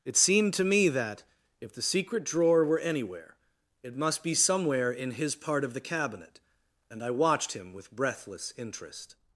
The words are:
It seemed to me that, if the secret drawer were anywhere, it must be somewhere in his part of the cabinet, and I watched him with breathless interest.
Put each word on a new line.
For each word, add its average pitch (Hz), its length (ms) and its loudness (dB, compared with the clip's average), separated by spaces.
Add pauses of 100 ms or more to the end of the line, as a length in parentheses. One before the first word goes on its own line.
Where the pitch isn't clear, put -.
It 127 140 -2
seemed 202 380 4
to 190 80 2
me 196 260 4
that, 117 340 -2 (360)
if 113 140 -14
the 123 80 -10
secret 190 420 -2
drawer 165 420 4
were 156 140 2
anywhere, 107 560 -4 (480)
it 123 120 -12
must 151 280 -2
be 165 100 -2
somewhere 147 580 2
in 127 200 -4
his 135 240 -4
part 147 280 -2
of 123 120 -6
the 131 60 -6
cabinet, 120 580 -6 (500)
and 113 140 -10
I 123 80 -2
watched 147 420 2
him 92 180 -12
with 95 200 -14
breathless 113 680 -6
interest. - 580 -12 (200)